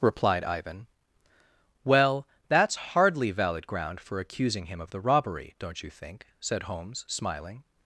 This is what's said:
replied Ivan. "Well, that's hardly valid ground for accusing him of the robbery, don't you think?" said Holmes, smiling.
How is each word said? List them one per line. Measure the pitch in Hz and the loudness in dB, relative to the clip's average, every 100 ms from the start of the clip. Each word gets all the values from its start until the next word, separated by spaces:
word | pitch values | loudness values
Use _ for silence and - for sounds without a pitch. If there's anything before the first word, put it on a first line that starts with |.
replied | 120 - 107 90 | 2 4 2 2
Ivan. | 87 85 82 90 117 _ _ _ _ _ _ _ _ _ | 0 -6 -6 -14 -16 _ _ _ _ _ _ _ _ _
"Well, | 131 135 139 139 - _ _ | 4 6 6 0 -8 _ _
that's | 156 208 | 4 4
hardly | - - 175 196 156 117 | 0 -2 4 4 4 -2
valid | 95 92 82 - | 0 0 -2 -6
ground | 92 78 90 | -6 -6 -10
for | - 98 | -8 -8
accusing | 92 - 127 101 | -8 -2 -2 -2
him | 82 85 | -8 -12
of | 82 | -10
the | 95 | -4
robbery, | 113 147 110 80 - _ | 2 2 2 -10 -12 _
don't | 90 87 | -12 -10
you | - | -14
think?" | - 78 98 - _ | -14 -16 -16 -20 _
said | - 104 | -4 -4
Holmes, | - 87 90 127 - | -4 -10 -10 -14 -10
smiling. | - 101 73 82 120 _ _ | -6 -4 -6 -10 -16 _ _